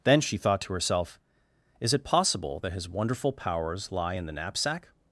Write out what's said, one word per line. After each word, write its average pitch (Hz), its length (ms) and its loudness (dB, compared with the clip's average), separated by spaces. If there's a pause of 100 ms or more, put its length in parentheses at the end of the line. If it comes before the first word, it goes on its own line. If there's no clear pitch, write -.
Then 147 180 8
she 110 160 -2
thought 98 240 2
to - 120 -6
herself, 90 460 0 (600)
"Is 117 140 2
it 139 100 2
possible 98 560 0
that 90 140 -4
his 87 140 -6
wonderful 113 460 -2
powers 85 580 -4
lie 90 220 -2
in 90 140 -6
the 78 60 -8
knapsack?" 98 580 -6 (220)